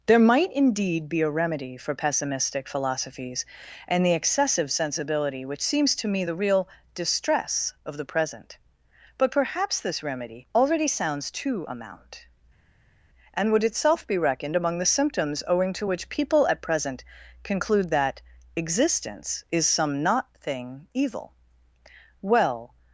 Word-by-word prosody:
There 225 +1 +9
might 245 +11 +6
indeed 205 - +1
be 165 -1 0
a 155 - +2
remedy 150 -5 -3
for 150 +4 -5
pessimistic 140 -2 -1
philosophies 130 -2 -4 0.4
and 180 0 +2
the 175 -1 +4
excessive 170 - +2
sensibility 150 -3 -1
which 145 +1 -8
seems 290 -2 +3
to 220 - -3
me 195 -3 -1
the 170 -1 -4
real 195 -1 +1 0.2
"distress 180 - 0
of 155 -1 -10
the 150 - -6
present": 160 -3 -4 0.6
but 265 -1 +3
perhaps 310 +9 0
this 180 -8 -3
remedy 125 -4 -8
already 305 +5 +4
sounds 145 - -1
too 230 - -4
amount, 115 - -14 1.1
and 210 +3 +1
would 220 0 +4
itself 305 +9 +2
be 200 -4 0
reckoned 145 0 -1
among 170 0 0
the 180 - +5
symptoms 180 - 0
owing 185 +1 +1
to 205 - -5
which 185 -4 -3
people 295 0 +2
at - - +1
present 145 -5 -2 0.4
conclude 200 -1 0
that" 140 -4 0 0.3
existence 200 - 0
is 165 -1 +3
some 145 -3 +2
not 180 - 0
thing 135 +2 -8
evil." 265 - -3 0.9
Well! 195 - +2
170 Hz, 140 wpm, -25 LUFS, 145-220 Hz, 1.1 s, There